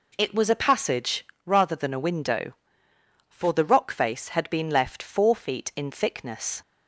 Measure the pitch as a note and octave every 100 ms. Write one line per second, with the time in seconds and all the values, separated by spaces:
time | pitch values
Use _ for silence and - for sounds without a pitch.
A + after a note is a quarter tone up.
0 | _ - G#3 G#3+ G#3 A3+ - A#3 - B2
1 | - - - _ - G3 F#3 D#3 C#3 C3+
2 | D#3 E3+ C3+ A2+ - - _ _ _ _
3 | _ _ _ _ F3 E3 D#3 B3+ - -
4 | A#2+ A2+ - E3 D#3+ E3 D#3+ C#3+ B2+ -
5 | - - G#3+ A#3 - B2+ - - C#3+ -
6 | G#3 - B2+ A2 - - _ _